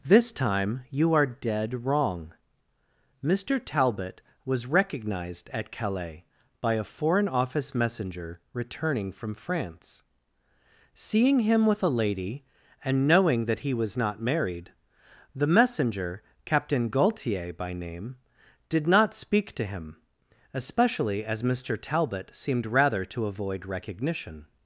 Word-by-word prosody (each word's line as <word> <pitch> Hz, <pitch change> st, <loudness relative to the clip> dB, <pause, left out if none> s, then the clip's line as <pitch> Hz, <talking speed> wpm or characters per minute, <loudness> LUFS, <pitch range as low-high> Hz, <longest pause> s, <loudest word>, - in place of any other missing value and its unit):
"This 230 Hz, +5 st, +7 dB
time 110 Hz, -, -1 dB
you 155 Hz, +3 st, +2 dB
are 150 Hz, -2 st, +6 dB
dead 120 Hz, -1 st, -4 dB
wrong. 90 Hz, -, 0 dB, 0.9 s
Mister 195 Hz, -, +1 dB
Talbot 120 Hz, -, -1 dB, 0.2 s
was 130 Hz, -2 st, -1 dB
recognized 105 Hz, -, -1 dB
at 110 Hz, -, -5 dB
Calais 90 Hz, -6 st, -5 dB, 0.4 s
by 115 Hz, -, +1 dB
a 110 Hz, -1 st, -1 dB
Foreign 170 Hz, -, +1 dB
Office 130 Hz, 0 st, -1 dB
messenger 95 Hz, -8 st, -3 dB
returning 120 Hz, -3 st, -3 dB
from 105 Hz, +2 st, -8 dB
France. 110 Hz, -, -6 dB, 0.9 s
Seeing 255 Hz, +4 st, +4 dB
him 220 Hz, 0 st, +4 dB
with 210 Hz, -1 st, +2 dB
a 180 Hz, -, +5 dB
lady, 110 Hz, -, -2 dB, 0.4 s
and 135 Hz, 0 st, +2 dB
knowing 160 Hz, -9 st, +5 dB
that 115 Hz, -1 st, 0 dB
he 140 Hz, -3 st, -2 dB
was 115 Hz, -2 st, -1 dB
not 105 Hz, -3 st, -2 dB
married, 115 Hz, -, -2 dB, 0.6 s
the 145 Hz, +2 st, +1 dB
messenger 115 Hz, -, +3 dB, 0.2 s
Captain 145 Hz, -5 st, +1 dB
Gaultier 115 Hz, -, 0 dB
by 90 Hz, +2 st, -6 dB
name 90 Hz, +8 st, -9 dB, 0.5 s
did 160 Hz, -1 st, +1 dB
not 210 Hz, +4 st, +6 dB
speak 210 Hz, -1 st, 0 dB
to 115 Hz, -, -3 dB
him, 80 Hz, -6 st, -10 dB, 0.5 s
especially 135 Hz, -, +1 dB
as 110 Hz, +1 st, -4 dB
Mister 125 Hz, -2 st, -1 dB
Talbot 145 Hz, -, -2 dB
seemed 125 Hz, -5 st, -1 dB
rather 115 Hz, -4 st, +3 dB
to 110 Hz, +3 st, -3 dB
avoid 95 Hz, -2 st, -6 dB
recognition. 95 Hz, -, -6 dB
120 Hz, 125 wpm, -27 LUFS, 100-155 Hz, 0.9 s, This